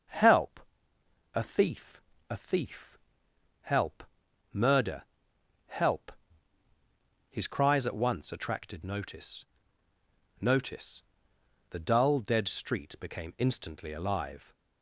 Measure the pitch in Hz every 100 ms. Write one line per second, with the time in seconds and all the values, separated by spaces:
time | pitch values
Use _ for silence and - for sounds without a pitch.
0 | _ - 226 135 76 - - _ _ _
1 | _ _ _ 113 110 - 196 113 - -
2 | _ _ _ 113 - 185 123 - - -
3 | _ _ _ _ _ _ - 139 87 _
4 | - _ _ _ _ - 123 139 98 69
5 | - _ _ _ _ _ _ - 160 90
6 | - - _ _ _ _ _ _ _ _
7 | _ _ _ - - - 139 143 123 110
8 | 123 107 - - - 107 - 90 90 101
9 | 95 - - - - _ _ _ _ _
10 | _ _ _ _ 110 131 - - - -
11 | _ _ _ _ _ _ _ 87 82 117
12 | 135 143 101 113 101 - - 107 71 -
13 | 87 - 82 - 127 - - 78 80 76
14 | 95 95 71 69 - _ _ _